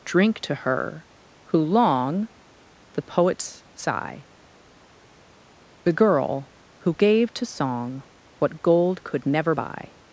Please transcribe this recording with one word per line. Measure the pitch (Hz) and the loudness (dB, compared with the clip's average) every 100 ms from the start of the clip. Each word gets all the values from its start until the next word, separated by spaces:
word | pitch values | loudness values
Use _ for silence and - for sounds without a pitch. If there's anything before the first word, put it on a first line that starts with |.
Drink | - 175 214 214 | 0 2 2 0
to | - | -6
her, | 143 131 131 - 156 - - - - | -4 -2 -2 -4 -10 -18 -20 -20 -20
who | - 165 | -2 0
long, | 156 214 220 131 127 180 220 - - - _ _ - | 2 2 4 2 0 -2 -4 -10 -20 -20 _ _ -10
the | - | -10
poet's | - - 175 - - - - | -4 0 2 0 -10 -14 -20
sigh. | - - 117 - 67 - - - - - - - - - - - - - - - - | -8 -6 -6 -8 -14 -18 -20 -20 -20 -20 -20 -20 -20 -20 -20 -20 -20 -20 -20 -20 -4
The | 175 | -2
girl, | 160 220 151 139 135 139 - - - | 2 4 4 0 -6 -8 -20 -20 -4
who | 180 | -4
gave | 160 208 214 233 | 2 4 4 2
to | - 247 | -4 -10
song | - 135 123 120 135 - _ - - | -4 -4 -4 -6 -10 -14 _ -20 -2
What | 147 160 | -2 0
gold | - 170 175 185 | 2 4 4 -2
could | - 139 139 | -6 -4 0
never | 147 160 | 0 0
buy. | 151 - 50 - - - | -2 -4 -12 -16 -20 -20